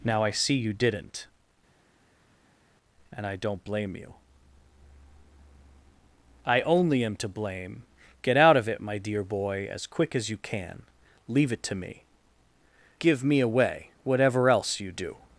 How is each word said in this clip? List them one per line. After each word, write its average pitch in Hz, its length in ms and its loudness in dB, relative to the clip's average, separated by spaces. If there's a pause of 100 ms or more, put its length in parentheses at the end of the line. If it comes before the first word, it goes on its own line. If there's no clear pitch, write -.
Now 110 200 0
I 107 80 0
see - 240 -2
you 110 180 -2
didn't, 104 540 -2 (1900)
and 104 80 -8
I 98 120 -6
don't 101 280 -6
blame 104 320 -6
you. - 180 -18 (2250)
I 123 180 2
only 156 420 2
am 107 120 -2
to - 120 -8
blame. 98 560 -8 (400)
Get 123 120 4
out 156 200 8
of 110 120 2
it, 113 120 -4
my 104 180 -6
dear 104 240 -4
boy, 98 500 -4
as - 140 -10
quick - 300 -2
as 110 120 -2
you 107 100 -6
can; 90 440 -10 (460)
leave 127 240 2
it 110 120 -4
to - 120 -6
me. - 260 -10 (960)
Give 147 240 2
me 143 180 4
away, 110 480 2 (140)
whatever 127 460 4
else 110 320 2
you 98 100 -10
do!" 87 260 -10 (220)